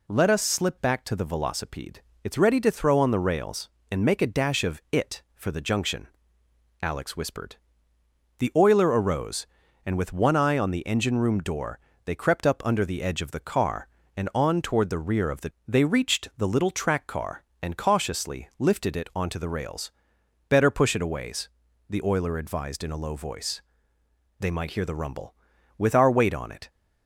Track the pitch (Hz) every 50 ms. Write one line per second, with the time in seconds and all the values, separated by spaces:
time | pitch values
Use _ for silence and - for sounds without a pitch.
0 | _ - 101 120 170 196 214 202 - - - - 180 185 - _ - 127 127 -
1 | _ - 113 90 92 76 82 78 76 64 - - - - - 85 62 - - -
2 | _ _ _ _ _ 101 - - 180 226 254 254 220 226 - - - 151 143 143
3 | 139 127 117 95 90 92 85 76 58 52 52 - - _ _ _ _ _ 98 95
4 | 101 139 202 - 170 123 101 139 135 143 139 - - 90 78 - _ _ - 147
5 | - _ - - _ _ _ _ - 101 76 80 73 - 107 104 90 - - 57
6 | 50 - _ _ _ _ _ _ _ _ _ _ _ _ _ _ - 82 76 69
7 | 67 - - 82 82 - _ - 50 - - _ _ _ _ _ _ _ _ _
8 | _ _ _ _ _ _ _ _ 127 123 _ 156 185 208 214 202 185 165 120 117
9 | 98 95 85 69 58 52 - - - _ _ _ _ _ _ _ _ 95 92 90
10 | 90 - 90 90 104 139 156 151 143 143 147 139 107 95 90 87 - - 110 117
11 | 107 127 123 120 120 117 110 101 82 95 80 73 65 57 58 _ _ _ _ _
12 | _ - 85 - - 160 170 - - 147 135 _ - 117 117 107 101 85 92 82
13 | 76 92 85 - 85 69 - 73 _ - - 139 110 71 52 53 - _ _ _
14 | _ _ _ 101 98 98 - 123 139 156 165 175 160 - 127 113 107 85 90 82
15 | 78 90 110 110 92 78 71 - - 82 _ _ _ - 104 127 143 151 208 254
16 | 254 - - - - - _ - 107 95 104 135 175 190 - - - 165 151 143
17 | _ - - - 57 50 - - _ _ _ _ - 87 85 - - 196 208 190
18 | - - 85 - - 71 69 64 - _ _ _ 127 160 208 - - 95 - 85
19 | 85 - _ 92 90 87 - 90 87 85 82 78 67 50 50 - - - _ _
20 | _ _ _ _ _ _ _ _ _ _ 139 139 131 170 - - 143 127 - 104
21 | 87 82 80 69 62 60 - - - - _ _ _ _ _ _ _ _ 104 101
22 | - 98 98 92 87 85 82 82 78 - - 80 71 71 69 - - 78 78 78
23 | 78 78 78 73 85 73 57 - - - - - _ _ _ _ _ _ _ _
24 | _ _ _ _ _ _ _ _ 104 90 85 82 82 80 - 104 92 85 80 76
25 | 80 71 65 - - - _ _ _ _ _ _ _ _ _ - 101 110 - 127
26 | 131 135 120 123 120 101 - 67 60 57 52 - - - _ _ _ _ _ _
27 | _